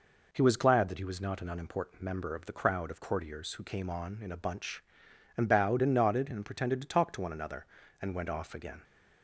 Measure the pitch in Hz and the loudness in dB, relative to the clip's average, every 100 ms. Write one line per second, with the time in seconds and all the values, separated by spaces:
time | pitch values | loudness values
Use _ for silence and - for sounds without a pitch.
0 | _ _ _ - 127 110 131 123 92 90 | _ _ _ 4 6 8 6 6 4 -2
1 | 95 92 98 95 87 87 85 95 - - | -6 -4 -4 -4 -4 -6 -4 -4 -6 -6
2 | 92 92 87 82 - - 107 92 82 82 | -4 -4 -4 -6 -8 0 0 0 -4 -10
3 | - 98 78 76 - - - 101 90 87 | -2 -2 -2 -10 -10 -10 -8 -6 -4 -4
4 | 87 107 101 87 92 92 - - _ _ | -6 -8 -10 -6 -6 -6 -8 -12 _ _
5 | - - _ - 113 107 101 123 139 127 | -20 -20 _ -2 4 6 6 2 4 6
6 | 110 113 139 110 104 - 123 127 143 175 | 4 2 -2 -6 -8 -4 -2 -2 0 0
7 | 165 - 90 80 78 67 - - - _ | 0 -2 -6 -6 -8 -8 -12 -20 -20 _
8 | 98 90 85 80 80 78 80 80 - _ | -6 -4 -4 -4 -6 -10 -12 -14 -20 _
9 | _ _ | _ _